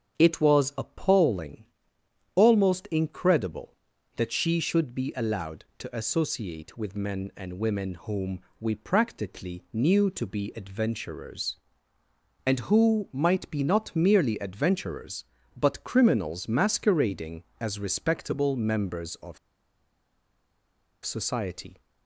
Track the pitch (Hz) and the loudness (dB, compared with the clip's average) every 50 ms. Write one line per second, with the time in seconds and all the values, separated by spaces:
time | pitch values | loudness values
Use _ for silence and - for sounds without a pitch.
0 | _ _ _ - 156 170 165 - 151 147 147 147 135 135 - - - _ _ - | _ _ _ 6 6 6 6 4 4 6 6 6 4 2 -4 -8 -10 _ _ -4
1 | - - 196 196 170 135 101 87 80 71 73 - - _ _ _ _ _ _ _ | 2 4 4 6 6 4 2 -2 -6 -8 -12 -16 -20 _ _ _ _ _ _ _
2 | _ _ _ _ _ _ _ 190 208 240 233 214 196 190 180 - - - - 160 | _ _ _ _ _ _ _ 6 6 8 8 6 4 4 2 0 -4 -2 0 0
3 | 160 - - - - 180 175 135 104 87 76 71 - - _ _ _ _ _ _ | 0 -2 -4 0 2 4 4 4 2 -2 -6 -8 -12 -12 _ _ _ _ _ _
4 | _ _ _ - 117 - - - - 165 170 170 156 - - 165 156 123 120 131 | _ _ _ -4 -4 -2 -2 -2 0 0 0 0 -2 0 0 0 0 0 -4 -6
5 | 131 135 - 127 117 110 107 95 85 78 80 78 - _ _ _ - 127 - 117 | -6 -4 -4 -4 -2 -2 -2 -4 -4 -8 -10 -12 -16 _ _ _ -12 -8 -6 -6
6 | 110 - - 165 160 - - - 110 92 80 78 80 - - 120 110 98 98 104 | -4 0 0 0 0 0 -4 -6 -6 -6 -6 -8 -12 -14 -8 -8 -8 -6 -4 -4
7 | 101 101 98 98 95 98 _ - 95 92 90 92 107 110 104 98 98 98 90 85 | -4 -2 -2 -4 -4 -6 _ -10 -10 -8 -6 -2 -2 -2 0 -2 -2 -4 -6 -8
8 | - 110 104 101 95 92 95 90 _ _ _ _ 110 113 107 - _ - - 208 | -6 -4 -4 -2 -2 -2 -4 -6 _ _ _ _ -4 -4 -4 -4 _ 0 2 2
9 | 226 - - - 104 92 - - - 90 90 90 _ _ - 110 123 165 196 202 | 2 0 -4 -10 -10 -8 -8 -12 -10 -10 -10 -10 _ _ -4 0 2 4 4 4
10 | 202 95 - - 117 95 - 104 101 - - - 92 95 95 101 110 113 117 - | 2 0 -2 -4 -6 -4 -4 -6 -6 -6 -8 -10 -12 -10 -4 -2 -2 -2 -2 -4
11 | - - 80 73 69 69 - - - - - _ _ _ _ _ _ _ _ _ | -8 -10 -10 -10 -12 -12 -10 -8 -8 -10 -10 _ _ _ _ _ _ _ _ _
12 | _ _ _ _ _ _ _ _ _ 131 135 123 113 - 202 220 226 226 220 214 | _ _ _ _ _ _ _ _ _ -2 -2 -2 0 2 4 6 6 4 2 0
13 | 202 _ - 135 151 175 185 185 - _ - 143 139 143 190 214 208 - - 165 | -2 _ -4 0 2 2 2 0 -2 _ -4 -2 0 0 0 0 -2 -2 0 2
14 | 170 190 208 196 151 120 104 - 101 98 92 101 135 175 196 - - 90 76 65 | 4 4 4 4 4 2 -2 -2 -6 -8 -4 -2 0 0 0 0 -2 -6 -8 -8
15 | - - - - - _ _ _ _ _ _ 123 147 139 - - _ - - 247 | -10 -10 -12 -14 -14 _ _ _ _ _ _ 0 0 0 0 -2 _ 0 4 4
16 | 254 208 139 104 85 76 82 90 - - 110 139 185 214 - - - 220 185 156 | 6 6 4 2 0 -2 -6 -6 -4 -2 0 2 2 2 0 0 2 2 2 4
17 | 127 101 98 - 82 80 82 82 - _ _ _ 120 110 95 101 101 95 - - | 2 0 0 -4 -8 -8 -8 -12 -14 _ _ _ -6 -6 -4 -4 -4 -4 -4 -2
18 | _ 160 165 - - - 139 139 143 139 135 127 110 107 110 107 101 92 90 85 | _ -2 -2 -2 -4 -6 -2 0 0 0 0 0 0 0 0 0 -2 -2 -4 -6
19 | 85 87 - - - 87 82 - _ _ _ _ _ _ _ _ _ _ _ _ | -6 -8 -10 -10 -10 -14 -14 -16 _ _ _ _ _ _ _ _ _ _ _ _
20 | _ _ _ _ _ _ _ _ _ _ _ _ _ _ _ _ _ _ _ _ | _ _ _ _ _ _ _ _ _ _ _ _ _ _ _ _ _ _ _ _
21 | - - - 117 - - 131 120 104 92 85 - - 90 98 _ _ _ _ _ | -8 -6 -4 -2 -2 -2 -2 -2 -2 -4 -6 -8 -14 -16 -18 _ _ _ _ _
22 | _ | _